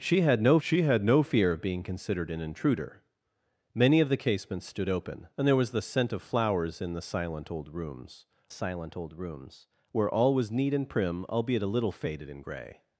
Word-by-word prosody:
She 180 +2 +3
had 135 -9 +4
no 140 +8 +7
she 165 +4 +2
had 120 -9 +3
no 130 +8 +6
fear 110 -11 +3
of 80 - -5
being 90 -2 -4
considered 90 -2 -5
an 80 0 -6
intruder. 80 -1 -2 0.7
Many 130 +7 +6
of 155 - +4
the 135 - +2
casements 100 -7 -3
stood 95 -2 -5
open, 90 -2 -5
and 140 - -1
there 135 -1 +6
was 125 -2 +1
the 110 -3 -1
scent 125 -3 -1
of - - -6
flowers 100 -9 -1
in 85 -2 -5
the 85 - -7
silent 80 -4 -6
old 80 -3 -8
rooms 75 -6 -11 0.3
silent 85 -3 -7
old 85 -3 -9
rooms, 80 -6 -12 0.3
where 105 -2 +1
all 130 +4 +3
was 125 -5 0
neat 135 +4 0
and 140 -1 -1
prim, 90 0 -2
albeit 115 0 -1
a - - -1
little 110 -1 -1
faded 75 -2 -7
and 70 -1 -14
gray. - - -12
100 Hz, 210 wpm, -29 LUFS, 85-125 Hz, 0.7 s, no